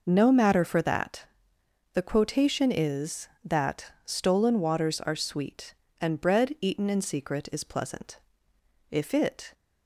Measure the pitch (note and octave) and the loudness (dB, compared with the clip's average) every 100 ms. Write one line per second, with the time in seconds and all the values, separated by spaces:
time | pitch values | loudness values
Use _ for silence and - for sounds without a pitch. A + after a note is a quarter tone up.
0 | - F3+ A#3+ C4 G#3+ F#3+ E3 E3+ D#3+ - | 4 6 6 6 6 4 2 0 0 -2
1 | - - - _ _ _ _ _ _ - | -4 -12 -20 _ _ _ _ _ _ -6
2 | - A3 A3 - C#4 - C4+ - D#3 C#3 | 0 0 2 2 0 2 0 2 0 -2
3 | D3+ - - _ - D#3 C#3 - - _ | -6 -10 -14 _ -2 0 0 -4 -16 _
4 | - - F#3+ F#3+ A#3 A#3 D#3+ D#3+ D#3+ D#3 | -10 -2 2 2 2 2 0 0 0 -2
5 | - D#3 - D3+ C#3 - - _ _ _ | -6 -6 -6 -6 -8 -10 -20 _ _ _
6 | E3+ D#3 F3+ G#3 B3+ D4+ F#3+ F#3 G3+ G3+ | -4 0 2 2 2 0 -4 -2 -2 -2
7 | - D3 - C#3+ - D3+ - C#3 C#3 - | -2 -6 -4 -6 -6 -8 -6 -6 -6 -10
8 | - - _ _ _ _ _ _ _ D3+ | -16 -20 _ _ _ _ _ _ _ -6
9 | D3 C#4+ D4 - - _ _ _ | 0 0 0 -4 -20 _ _ _